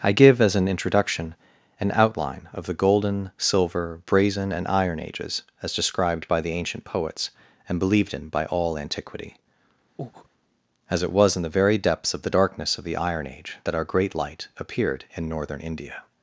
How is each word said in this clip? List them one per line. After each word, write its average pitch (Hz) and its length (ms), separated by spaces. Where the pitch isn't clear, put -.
I 104 100
give 131 280
as 101 140
an 95 120
introduction 92 680
an 101 160
outline 82 600
of 92 120
the 90 80
golden, 101 600
silver, 85 720
brazen 98 440
and 87 160
iron 92 320
ages, - 440
as - 120
described 85 520
by 82 140
the 82 120
ancient 85 340
poets - 440
and 90 100
believed 95 360
in 76 160
by 78 160
all 85 320
antiquity, - 580
as 87 140
it 87 100
was 98 240
in 92 60
the 80 80
very 98 280
depths - 360
of 80 80
the 98 80
darkness 92 500
of 80 60
the 85 140
iron 82 280
age - 380
that 82 100
our 80 120
great 95 280
light 76 340
appeared 78 480
in 80 140
Northern 76 320
India. 76 420